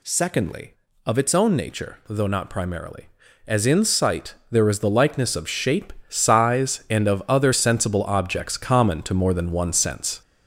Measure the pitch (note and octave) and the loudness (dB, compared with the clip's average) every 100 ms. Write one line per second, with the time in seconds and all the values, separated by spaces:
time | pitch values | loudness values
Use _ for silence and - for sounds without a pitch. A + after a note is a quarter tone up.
0 | - - F3+ - F2 - - _ _ _ | -4 -2 0 -2 -4 -8 -16 _ _ _
1 | - A#2 C3 E3+ A3+ D3+ C#2+ - - - | -2 -2 2 2 2 2 -2 -10 -12 -14
2 | - G#2+ G2+ G2 - G2+ F2+ E2+ - - | -8 -2 0 -2 -4 -6 -6 -6 -10 -16
3 | - _ _ _ - A2 A#2 F3 A3 - | -20 _ _ _ -4 0 2 2 2 2
4 | A#2 E2 - - _ A2+ G#2+ G2+ G#2 G#2+ | 0 -2 -8 -20 _ 4 4 2 2 4
5 | D3 - A#2+ E2+ D#2 - C3 C3+ - - | 2 0 -4 -4 -6 -4 -2 -2 -4 -18
6 | - - - A2+ A#2 B2 C3+ - - G#2+ | -10 -2 4 4 4 2 -2 -6 -2 0
7 | G2+ G2 - C3+ C3+ A#2+ A#2+ A#2 A2+ G2+ | 2 0 0 2 4 2 2 2 0 0
8 | G2+ G2+ F2+ E2+ D#2+ - - B2+ A2 D#2 | 0 -2 -2 -6 -6 -10 0 2 4 0
9 | - F#2 F#2 F2 E2+ E2+ F2 - E2+ - | -2 0 2 0 -2 -2 -2 -2 -2 -4
10 | - - _ _ | -10 -10 _ _